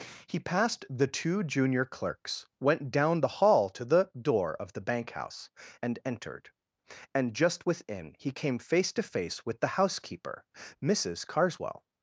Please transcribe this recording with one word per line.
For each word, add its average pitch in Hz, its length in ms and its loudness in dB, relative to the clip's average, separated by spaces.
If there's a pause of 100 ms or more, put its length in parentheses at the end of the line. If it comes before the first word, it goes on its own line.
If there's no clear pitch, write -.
(240)
He - 140 -4
passed 208 500 0
the 131 160 2
two 170 380 -2
junior 131 420 2
clerks, - 640 -8 (120)
went 143 300 2
down 151 320 2
the 131 160 0
hall 170 320 6
to - 160 -8
the 170 240 4 (100)
door 107 360 2
of - 180 -10
the 104 80 -6
bank 117 300 -4
house, - 400 -10 (320)
and 120 220 -2
entered. - 460 -8 (640)
And 127 200 2
just 170 340 2
within 101 500 -4
he 139 140 -4
came 131 280 -2
face 180 340 2
to 214 100 -2
face - 420 -6
with 113 140 -4
the - 160 0
housekeeper, - 680 -2 (360)
Missus 135 440 -2
Carswell. - 580 -2 (200)